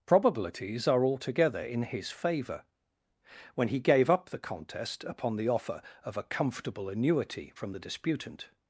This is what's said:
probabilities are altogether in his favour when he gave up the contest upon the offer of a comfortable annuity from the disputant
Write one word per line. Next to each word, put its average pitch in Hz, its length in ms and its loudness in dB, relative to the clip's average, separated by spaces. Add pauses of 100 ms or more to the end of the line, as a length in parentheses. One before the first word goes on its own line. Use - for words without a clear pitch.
probabilities 120 800 2
are 127 180 6
altogether 131 560 2
in 120 220 -2
his 107 280 -6
favour 160 540 -4 (880)
when 120 140 2
he 135 100 -2
gave 135 300 6
up 180 200 4
the 127 100 -8
contest - 680 -10
upon - 300 -4
the 110 120 -2
offer 110 340 -2 (220)
of 104 140 -8
a 104 60 -4
comfortable 110 640 -4
annuity 113 640 -2
from 98 220 -8
the 95 80 -10
disputant - 720 -8 (200)